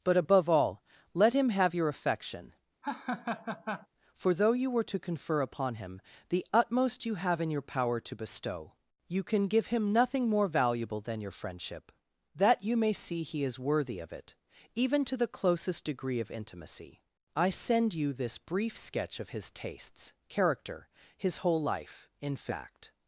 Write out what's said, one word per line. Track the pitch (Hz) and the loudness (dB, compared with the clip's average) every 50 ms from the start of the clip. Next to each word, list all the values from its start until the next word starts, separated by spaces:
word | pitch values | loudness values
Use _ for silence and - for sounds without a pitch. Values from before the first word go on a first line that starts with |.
| _ | _
But | 180 180 | 4 4
above | 180 160 - 196 190 160 170 | 4 6 8 6 6 8 6
all | 165 151 127 101 95 - _ _ - - _ _ _ | 4 6 4 4 0 -6 _ _ -20 -20 _ _ _
let | 170 202 233 240 | 4 4 6 6
him | 277 269 247 | 4 2 4
have | 202 196 185 180 170 | 4 4 4 4 4
your | 175 165 151 | 2 0 0
affection; | 143 - - 143 113 - - - - 87 87 - _ _ _ _ _ _ - 285 233 - - - 233 - - 240 220 - - 233 208 - - 220 202 - - _ _ _ _ _ _ | 0 0 0 0 0 0 -4 -12 -10 -12 -12 -16 _ _ _ _ _ _ -8 -8 -8 -6 -6 -8 -8 -6 -6 -8 -8 -6 -6 -10 -10 -8 -6 -8 -8 -8 -10 _ _ _ _ _ _
for | _ - 185 175 | _ 0 0 2
though | 156 208 220 | 4 4 2
you | 240 254 262 262 | 4 2 0 0
were | 247 233 220 | 0 0 0
to | - - 180 | 0 -4 -4
confer | - - 170 143 - - 160 151 | -2 -4 -6 -6 -2 0 0 0
upon | 135 120 - - 135 127 117 | 0 -2 -2 -4 -2 -2 -2
him | 107 101 92 92 95 _ - - - _ _ | -4 -8 -10 -10 -12 _ -20 -20 -20 _ _
the | 170 185 - _ | -2 -2 -2 _
utmost | - 226 226 _ 233 254 262 254 - - - | 2 2 2 _ 2 0 0 0 -2 -4 -6
you | 233 220 | -4 -4
have | 165 170 185 175 151 | -2 0 0 0 0
in | 165 160 | 0 -2
your | 151 143 | -2 -2
power | 135 - - 139 127 120 120 117 | -4 -2 -2 0 0 2 0 -2
to | _ - 117 | _ -8 -8
bestow, | 101 113 - - - - 117 92 85 78 - _ _ _ _ _ _ _ | -8 -8 -10 -10 -8 -6 -6 -6 -6 -8 -12 _ _ _ _ _ _ _
you | _ 170 190 185 | _ -4 -4 -2
can | - 220 202 202 | 0 0 0 2
give | 180 208 220 - | 2 2 0 2
him | - 233 233 214 202 208 | 2 -2 0 0 2 4
nothing | 226 254 - - 269 247 226 | 2 2 2 2 0 0 2
more | 214 208 208 | 2 2 2
valuable | 180 147 147 127 120 120 120 117 110 110 107 | 2 2 2 4 4 2 0 -2 -2 -4 -6
than | 104 - 113 110 | -4 -4 -4 -4
your | 104 98 - | -4 -6 -8
friendship | - - 98 87 87 - - 87 80 _ - _ _ _ _ _ _ _ _ _ | -6 -8 -8 -8 -8 -10 -10 -10 -10 _ -18 _ _ _ _ _ _ _ _ _
That | 147 185 220 247 - 190 | 2 4 4 4 4 0
you | 208 240 | 0 2
may | 233 220 220 202 | 2 2 2 0
see | - - - 170 170 160 | -2 -4 -6 -4 -4 -4
he | - - 151 139 | -4 -2 -2 -2
is | 131 120 131 | -2 -4 -4
worthy | 127 139 151 151 139 120 107 87 | -2 0 2 2 0 -2 -4 -8
of | 82 - | -8 -8
it, | 85 71 _ - - _ _ _ _ - - _ _ | -10 -14 _ -16 -20 _ _ _ _ -20 -20 _ _
even | 226 254 247 277 294 277 | -2 0 2 2 0 0
to | - 269 | 0 0
the | 220 240 - - | -2 -2 -2 -2
closest | - - 185 175 170 - 185 175 - _ | 0 2 2 2 2 0 -4 -6 -4 _
degree | 156 139 - - 131 127 117 | -6 -6 -4 -4 -2 -2 -2
of | 110 - | -2 -4
intimacy, | - 113 107 - - 87 80 - - - 85 71 - _ _ _ _ _ _ _ _ | -6 -10 -8 -10 -12 -14 -14 -14 -14 -16 -16 -16 -18 _ _ _ _ _ _ _ _
I | 147 175 190 | 0 0 0
send | 185 - - - 233 226 233 220 175 | 0 -4 -2 0 2 2 2 0 0
you | 160 147 143 135 | 0 -2 -2 0
this | 120 127 117 - - | -2 -4 -4 -4 -10
brief | _ - 175 190 220 226 - | _ -4 -2 -2 -2 -2 -6
sketch | - - - - 120 95 - - - | -8 -14 -6 -4 -4 -4 -4 -6 -10
of | 104 - | -8 -6
his | - 110 - - | -6 -8 -8 -8
tastes, | _ - - 98 76 - - - _ - - - _ _ _ _ | _ -8 -8 -8 -8 -10 -16 -18 _ -18 -18 -18 _ _ _ _
character, | - 202 190 170 135 _ _ - 82 78 - _ _ _ - - _ | 0 2 2 2 2 _ _ -10 -10 -10 -12 _ _ _ -20 -20 _
his | _ - 185 - - | _ -2 -2 -2 0
whole | - 180 165 160 | 0 2 2 2
life, | 151 127 101 82 76 - - - - _ _ _ | 2 0 -2 -2 -4 -12 -18 -20 -20 _ _ _
in | - 143 139 | -6 -6 -6
fact. | - - - 98 76 62 - _ _ - - _ _ _ | -6 -6 -8 -8 -8 -8 -14 _ _ -20 -20 _ _ _